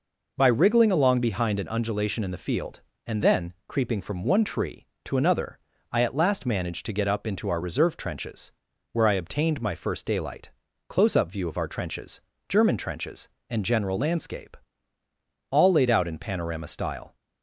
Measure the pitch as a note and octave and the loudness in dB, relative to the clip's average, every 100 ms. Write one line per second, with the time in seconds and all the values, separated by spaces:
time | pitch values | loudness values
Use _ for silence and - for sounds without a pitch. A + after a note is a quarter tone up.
0 | _ _ _ - C3 A#2+ F#3+ A#3 A3 F3+ | _ _ _ 2 4 6 4 6 4 4
1 | C3 B2+ A#2+ G2+ A2+ G2+ F2+ A2+ A2+ G#2 | 4 4 0 0 0 0 -2 -2 -2 -2
2 | G#2+ - F#2+ F#2 - G#2+ D2+ - _ _ | -2 -2 -4 -4 -2 -2 -4 -10 _ _
3 | - G#2+ E3+ C3 E2+ - _ - A#2+ G#2+ | -6 0 2 2 -2 -12 _ -4 -2 -2
4 | - F2+ G#2 G3+ G#3+ - E2 - _ _ | -4 -4 0 0 0 -2 -4 -6 _ _
5 | - C3 D#3 E3+ D2 - _ _ _ A#2+ | -4 0 2 0 -4 -10 _ _ _ 0
6 | A#2+ C#3 F3+ G3+ B2+ G2+ F2+ F2 - G2+ | 0 2 0 0 0 0 -2 -4 -4 -2
7 | G2 G#2 A2 F#2+ G2+ F2 F2 F2 E3 - | 0 0 -2 -4 -2 -2 -2 2 0 0
8 | F2+ D2+ - - - _ _ _ _ A#2 | -8 -6 -8 -8 -10 _ _ _ _ 2
9 | A2 G2 F2 - D#3+ C#3 A2 E2+ G#2+ F2 | 2 2 -2 -2 0 0 -4 -4 -4 -4
10 | - G2+ D2+ - - _ _ _ _ - | -2 -2 -2 -8 -16 _ _ _ _ 2
11 | G#3+ C3 F2+ G2 F2 E2 D#2+ - F2 - | 4 4 0 -2 -2 -2 -4 -4 -6 -6
12 | A1 - _ _ _ G3+ A3+ A#2+ - D2+ | -8 -10 _ _ _ 2 4 2 -4 -6
13 | - A1 - _ _ A2+ G2 A#2 G2+ F#2+ | -8 -8 -10 _ _ -4 0 0 0 0
14 | D3 E3+ - D2+ - - _ _ _ _ | 0 -2 -4 -8 -12 -20 _ _ _ _
15 | _ _ _ _ _ C#3 F#3 E3+ B2 G#2+ | _ _ _ _ _ 4 4 4 4 4
16 | F2 D#2 - F#2 E2+ D#2+ D#2 - E2+ C2+ | 2 -4 -4 -4 -2 -4 -4 -4 -4 -6
17 | - _ _ _ | -12 _ _ _